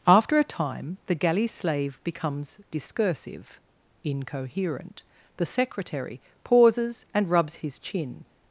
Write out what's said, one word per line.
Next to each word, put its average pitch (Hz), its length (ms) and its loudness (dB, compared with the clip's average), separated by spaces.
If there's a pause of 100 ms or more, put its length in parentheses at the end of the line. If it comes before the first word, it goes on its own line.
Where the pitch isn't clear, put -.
After 208 320 6
a 294 40 4
time, 139 640 -6
the - 80 -2
galley 175 320 0
slave 143 580 -4
becomes 147 560 -6 (120)
discursive, - 880 -4 (440)
incoherent. 143 1000 -6 (340)
The 170 80 0
secretary 180 760 -4 (220)
pauses 240 720 4
and 202 160 0
rubs 170 280 2
his 147 200 -8
chin. - 480 -8 (240)